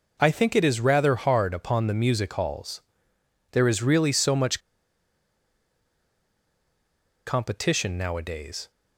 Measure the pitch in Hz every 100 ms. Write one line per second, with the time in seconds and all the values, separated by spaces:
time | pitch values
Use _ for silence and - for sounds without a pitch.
0 | _ _ 151 - 226 226 160 113 123 143
1 | 143 127 - 123 95 90 - 117 110 104
2 | 120 113 98 - 82 73 - - _ _
3 | _ _ _ _ _ 123 123 107 120 160
4 | 156 131 - 135 127 - _ _ _ _
5 | _ _ _ _ _ _ _ _ _ _
6 | _ _ _ _ _ _ _ _ _ _
7 | _ _ - 131 117 107 - 160 101 90
8 | 90 85 82 78 78 - - _ _